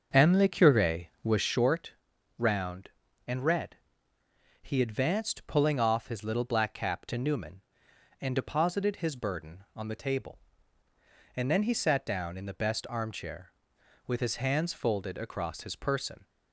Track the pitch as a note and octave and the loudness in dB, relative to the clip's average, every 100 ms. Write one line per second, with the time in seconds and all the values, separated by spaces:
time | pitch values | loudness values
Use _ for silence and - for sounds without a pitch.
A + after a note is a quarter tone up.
0 | _ C3+ D#3 F#3+ G3 - E3 A#2+ F2 E2+ | _ 6 6 6 4 8 8 8 4 0
1 | E2 _ A2+ G#2+ - - B2 E3 - _ | -8 _ 0 2 2 2 2 0 -6 _
2 | _ _ _ - A#2 G2+ F2+ F2+ - _ | _ _ _ -2 0 0 -2 -8 -16 _
3 | _ _ - B2+ C#3 E3 F#2+ - _ _ | _ _ -6 -2 0 0 -4 -14 _ _
4 | _ _ _ _ _ _ - C3+ A#2+ G#2+ | _ _ _ _ _ _ -4 0 0 0
5 | C3+ G3+ A3 - - D3+ D3+ C#3+ A2+ A2+ | 0 -2 -4 -10 -2 2 2 2 2 0
6 | - G#2+ G#2 A2+ A#2+ A2+ G#2+ - G2+ F2 | -2 -6 -2 -2 0 0 0 -2 -4 -4
7 | - A#2+ C#3 C#3 D#2 F#2+ _ _ _ _ | -6 -4 -2 -4 -6 -14 _ _ _ _
8 | _ _ C3+ C3 - D3 F3 G3+ G3+ G3 | _ _ -4 -2 -2 0 0 0 -2 -2
9 | E3 C3 G#2+ F2 D#2 F2+ - A#2 A2 A2 | -4 -2 -4 -4 -8 -16 -16 -10 -8 -6
10 | C3+ C3+ - - _ _ _ _ _ _ | -4 -4 -6 -18 _ _ _ _ _ _
11 | _ - _ - B2+ F3+ G#3+ A#3 E3 C#3 | _ -20 _ -4 0 2 2 0 2 0
12 | - G2 F2 F2+ G2 F#2 G#2+ A2+ - A#2 | 0 -4 -4 -6 -8 -2 -2 -2 -6 -6
13 | A2 - E2 D#2+ F#2 _ _ _ _ _ | -6 -6 -10 -10 -16 _ _ _ _ _
14 | - B2 C#3 - C3 C#3+ F3 - A#2+ G2+ | -6 -2 -2 -2 -2 0 -2 -2 -2 -2
15 | F#2 F2+ A#2 - E2 - G#2 - - C#3 | -4 -8 -8 -4 -6 -6 -12 -6 -4 -4
16 | - - - _ _ | -6 -14 -20 _ _